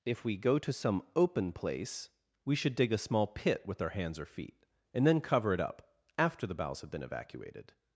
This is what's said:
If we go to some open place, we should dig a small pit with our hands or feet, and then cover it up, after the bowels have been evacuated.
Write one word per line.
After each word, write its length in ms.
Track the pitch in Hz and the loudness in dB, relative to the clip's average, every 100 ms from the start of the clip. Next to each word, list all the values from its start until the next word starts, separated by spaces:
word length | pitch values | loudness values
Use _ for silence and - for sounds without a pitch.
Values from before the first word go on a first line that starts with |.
If 200 | - 120 | -2 -2
we 100 | 120 | -2
go 220 | 98 120 147 | 0 2 2
to 160 | - | 0
some 300 | - 120 95 - | -2 2 0 0
open 380 | 165 175 135 92 | 2 4 4 -2
place, 560 | - 90 67 104 - - _ _ _ | -2 -4 -2 -6 -10 -14 _ _ _
we 120 | - | -2
should 180 | 143 147 | 0 0
dig 180 | 123 120 | 2 2
a 60 | 110 | 2
small 300 | - 110 104 | 2 2 2
pit 380 | - 180 - 98 | 0 0 0 -2
with 120 | 98 | -4
our 80 | 82 | -4
hands 280 | 101 85 78 | -2 -4 -6
or 80 | |
feet, 400 | 73 - 73 _ _ _ _ | -10 -10 -12 _ _ _ _
and 100 | 127 | 2
then 160 | 143 160 | 4 4
cover 320 | - 131 107 | 2 2 2
it 60 | 90 | 0
up, 460 | 82 - _ _ _ - | -2 -6 _ _ _ 0
after 300 | 165 - 98 | 0 0 -6
the 80 | |
bowels 260 | 87 76 69 | -4 -4 -6
have 80 | 80 | -8
been 140 | 80 | -8
evacuated. 720 | 64 62 - 62 - - - _ _ | -6 -8 -8 -12 -12 -14 -20 _ _